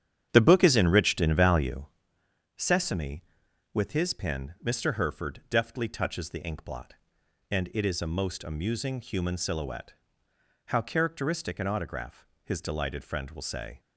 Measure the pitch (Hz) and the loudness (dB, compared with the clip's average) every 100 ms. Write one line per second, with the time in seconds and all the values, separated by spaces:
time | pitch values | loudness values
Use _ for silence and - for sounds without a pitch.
0 | _ _ _ 120 113 185 175 123 90 98 | _ _ _ 6 8 8 8 6 6 6
1 | - - 80 78 90 85 65 67 71 _ | 4 2 2 6 6 4 0 -6 -12 _
2 | _ _ _ _ _ - - 180 - 92 | _ _ _ _ _ -10 0 0 0 -4
3 | 71 76 _ _ _ _ _ 107 98 147 | -4 -8 _ _ _ _ _ -2 -2 -2
4 | 175 - 87 67 69 - 117 117 165 107 | -4 -4 -4 -4 -8 -6 -6 -2 -4 0
5 | 82 - 78 - _ 113 117 - 117 - | -2 -2 -8 -8 _ 0 0 -6 -6 -4
6 | 95 - 82 80 80 76 - 62 - - | -6 -4 -8 -8 -8 -8 -8 -10 -12 -20
7 | _ _ _ _ _ 98 87 110 101 87 | _ _ _ _ _ -2 -2 0 0 0
8 | 80 87 95 - 80 78 92 117 135 131 | -2 -2 -2 -4 -8 -4 -4 -4 -4 -6
9 | - 95 90 90 - 80 69 57 - _ | -4 -2 -2 -2 -4 -4 -4 -8 -12 _
10 | _ _ _ _ _ _ - 123 - 165 | _ _ _ _ _ _ -2 -2 0 -2
11 | 165 165 139 170 - 87 95 104 85 67 | -2 -2 -4 -4 -6 -4 -2 -2 -4 -8
12 | 60 - _ _ - 92 - 76 71 69 | -10 -14 _ _ -6 -4 -4 -4 -4 -6
13 | - 76 67 76 - 65 55 57 _ | -6 -6 -6 -10 -8 -8 -10 -14 _